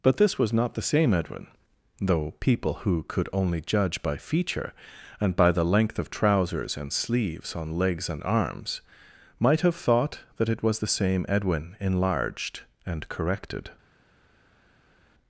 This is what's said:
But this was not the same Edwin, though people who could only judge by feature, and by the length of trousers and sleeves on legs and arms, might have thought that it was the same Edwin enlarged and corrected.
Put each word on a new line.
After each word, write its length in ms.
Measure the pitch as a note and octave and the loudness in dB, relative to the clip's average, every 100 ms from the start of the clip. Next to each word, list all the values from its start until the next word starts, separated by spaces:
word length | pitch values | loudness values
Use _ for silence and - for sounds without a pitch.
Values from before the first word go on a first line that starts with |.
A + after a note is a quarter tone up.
But 160 | C3 C3+ | 2 4
this 220 | G#3 - | 2 4
was 120 | A2+ | 2
not 220 | A2+ A#2+ | 2 0
the 80 | - | -2
same 320 | - D3 D3+ | 0 2 4
Edwin, 340 | F2+ D#2+ G1+ - _ _ _ _ _ | 2 0 -10 -12 _ _ _ _ _
though 320 | F#2+ E2+ D2+ - | 0 2 0 -2
people 340 | - A#2+ D#2 - | 0 2 0 -2
who 180 | G2+ E2+ | 0 0
could 260 | - - F2 | 0 -4 -2
only 300 | F#2+ F#2 E2+ | 0 0 0
judge 400 | - G#2 F#2+ - | 0 0 0 -2
by 160 | D#2 C#2+ | -4 -4
feature, 560 | - E3 F3 - - - - - - - | -2 -2 -2 -6 -8 -12 -20 -20 -20 -2
and 160 | G2+ | 0
by 160 | F2+ F2 | 4 4
the 120 | F2 | 4
length 360 | E2+ G2+ A2 - | 2 2 2 -2
of 100 | E2 | -6
trousers 680 | - G#2+ G2+ F2+ E2 A1 - | 0 2 4 2 -4 -6 -8
and 140 | C#2+ | -6
sleeves 640 | - - B2 G2+ D#2+ - | -6 -2 0 0 -6 -8
on 220 | E2+ D#2+ E2 | -8 -4 0
legs 320 | F#2 E2+ - | 0 0 -4
and 140 | D2+ | -6
arms, 580 | - A2+ C#2+ G1+ - - _ - - - - _ | 0 0 0 -4 -10 -12 _ -20 -20 -20 -20 _
might 220 | A#2+ D#3+ | 2 4
have 140 | F3+ | 2
thought 460 | - - A#2 C#3+ - - - | 0 2 2 2 -6 -18 -2
that 120 | A2+ | -2
it 140 | A2 | 2
was 160 | A2+ G#2+ | 0 0
the 100 | G#2 | -2
same 380 | - F#2+ F#2+ - | 0 0 0 0
Edwin 480 | G2+ G2 D#2+ E2+ F2+ | 0 0 -2 -4 -6
enlarged 840 | G2 F#2 F#2+ D#2 A1+ - - - - _ - | -2 0 2 0 -2 -4 -10 -12 -20 _ -8
and 220 | E2 - | -8 -6
corrected. 640 | - E2 G2 - - - - _ _ _ _ _ _ _ _ _ _ _ _ _ _ | -4 -2 -2 -4 -10 -10 -20 _ _ _ _ _ _ _ _ _ _ _ _ _ _